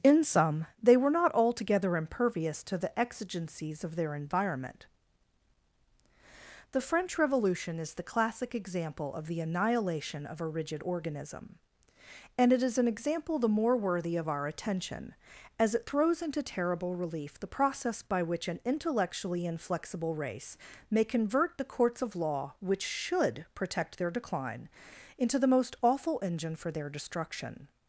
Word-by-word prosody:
In 290 +4 +10
sum, 160 - +3 0.2
they 245 +2 +10
were 275 +3 +4
not 340 +1 +5
altogether 225 -5 +3
impervious 165 -1 -1
to 190 - -3
the 185 +1 -5
exigencies 170 -9 -4
of 165 -2 -6
their 160 -4 -2
environment. 145 -3 -3 1.8
The 265 - +1
French 340 +6 0
Revolution 200 - +2
is 160 -1 -6
the 175 +1 -9
classic 230 +2 0
example 170 -9 -5
of 155 -1 -8
the 170 0 -3
annihilation 175 -4 0
of 160 - -10
a 165 - -2
rigid 155 -1 -5
organism, 165 -5 -6 0.8
and 250 0 +8
it 255 0 +6
is 255 -2 +1
an 245 -1 +5
example 300 +8 -1
the 235 - +3
more 220 +4 +4
worthy 175 -6 0
of 165 -2 -2
our 145 -1 -1
attention 185 +5 -5 0.4
as 225 0 +4
it 235 0 +1
throws 320 +4 +2
into 295 -3 -2
terrible 180 -5 -2
relief 165 -4 -6
the 200 - -8
process 270 -1 0
by 185 -3 0
which 170 +1 -3
an 175 - -4
intellectually 205 - -1
inflexible 165 0 -4
race 155 -2 -7 0.3
may 220 0 +5
convert 260 - +1
the 270 - -2
courts 240 -2 +1
of 235 -7 -3
law 155 -5 -2
which 195 0 0
should 330 - 0
protect 175 -4 -4
their 175 -2 0
decline 240 +7 -5 0.5
into 250 +1 +2
the 270 0 +4
most 255 -1 +4
awful 275 +7 +3
engine 165 -4 -3
for 165 +1 -6
their 155 -2 -5
destruction. 145 -1 -7
190 Hz, 155 wpm, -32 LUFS, 165-245 Hz, 1.8 s, In